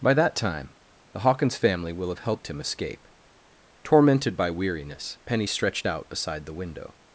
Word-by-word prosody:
"By 130 +2 +5
that 160 +3 +4
time, 80 - -3 0.4
the - - -9
Hawkins' 130 +1 +3
family 85 -3 +1
will 90 +1 -5
have 90 - -6
helped - - -4
him - - -8
escape!" - - -5 0.8
Tormented 140 -4 +6
by 90 - 0
weariness, 85 -5 -5
Penny 110 -3 0
stretched 100 - 0
out - - -3
beside 75 -1 -4
the 80 +3 -11
window. 85 -4 -11
95 Hz, 170 wpm, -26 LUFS, 85-130 Hz, 0.8 s, Tormented